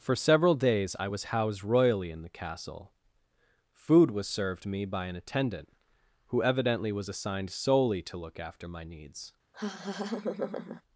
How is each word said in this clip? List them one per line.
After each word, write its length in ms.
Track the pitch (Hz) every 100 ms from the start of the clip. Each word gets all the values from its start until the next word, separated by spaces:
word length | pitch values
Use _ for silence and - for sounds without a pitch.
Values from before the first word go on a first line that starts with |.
"For 140 | -
several 400 | 123 - 156 175
days 400 | 143 127 107 98 -
I 80 | 98
was 240 | 101 -
housed 320 | 117 110 98
royally 480 | 101 123 127 104 87
in 120 | 80
the 120 | 82
castle. 600 | - 85 82 - 78 92 _ _ _ _ _ _ _ _
Food 360 | _ - 160 151
was 160 | 104 98
served 380 | - 95 92
me 220 | 101 98 101
by 220 | 95 92
an 80 | 90
attendant 580 | - 135 131 87 76 _ _ _ _ _ _
who 140 | 120
evidently 480 | 123 127 123 117 107
was 200 | 101 98
assigned 420 | 95 104 98 95
solely 500 | - - 135 127 95
to 140 | - 87
look 220 | 82 -
after 300 | 82 - 87
my 160 | 85
needs. 480 | 82 82 76 - - _ _ - 208 - 180 185 202 214 208 196 - - - - _